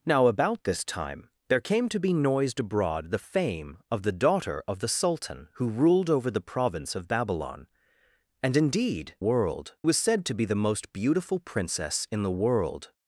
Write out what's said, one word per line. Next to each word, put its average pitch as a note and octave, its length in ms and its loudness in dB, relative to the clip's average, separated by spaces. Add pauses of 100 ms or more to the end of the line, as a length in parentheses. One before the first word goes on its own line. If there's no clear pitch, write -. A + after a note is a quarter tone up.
Now C#3 220 4
about C#3 380 2
this F#2 200 -2
time - 460 -8 (180)
there B2+ 140 2
came A#3 280 0
to G#3+ 100 -2
be F#3 140 2
noised C#3 460 2
abroad F2+ 520 -2
the G2 140 -4
fame E2 520 -4 (140)
of A2 100 -2
the G#2 100 2
daughter F#2+ 560 0
of F#2+ 120 -4
the A#2 80 -2
sultan D#3 680 -2
who B2 140 -2
ruled E3 400 4
over B2+ 220 2
the G2 180 -4
province G#2+ 460 -2
of F2 140 -8
Babylon, F2+ 580 -2 (760)
and C3 160 2
indeed D3+ 640 0
world G2 580 0
was D#3+ 160 2
said A3 280 0
to B2+ 100 -4
be G#2+ 100 2
the G#2 180 2
most G#2+ 300 -2
beautiful E3+ 480 0
princess - 680 -4
in G#2 140 -2
the F#2 160 0
world. F#2 540 0 (140)